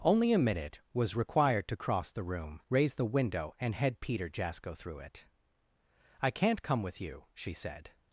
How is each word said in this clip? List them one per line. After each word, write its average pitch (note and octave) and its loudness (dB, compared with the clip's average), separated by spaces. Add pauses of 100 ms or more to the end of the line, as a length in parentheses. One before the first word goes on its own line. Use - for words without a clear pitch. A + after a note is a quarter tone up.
Only A3+ 6
a G#3 6
minute F2+ 0 (140)
was A2+ 0
required A#2 2
to G#2 -4
cross G2 -2
the G#2 -6
room, E2 -6
raise C#3 4
the B2 0
window A2 0
and A#2 0
head B2+ 0
Peter F#2 -4
Jasko E2+ -4
through D#2+ -10
it. - -14 (960)
"I C3 2
can't - 2
come B2 0
with F#2 -6
you," D2 -8 (100)
she - -8
said. D2+ -8 (220)